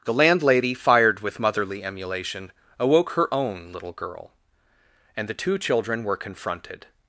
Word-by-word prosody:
The 115 - -2
landlady, 140 -5 +5
fired 115 -5 +5
with 105 +1 -7
motherly 105 -3 -2
emulation, 95 -1 -7 0.3
awoke 155 +8 +4
her 170 0 0
own 100 -11 -4
little 90 -1 -11
girl; - - -12 0.8
and 110 0 -6
the 110 - -5
two 190 +1 -2
children 115 -9 -1
were 100 -1 -2
confronted. 95 -3 -10
110 Hz, 145 wpm, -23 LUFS, 95-130 Hz, 0.8 s, landlady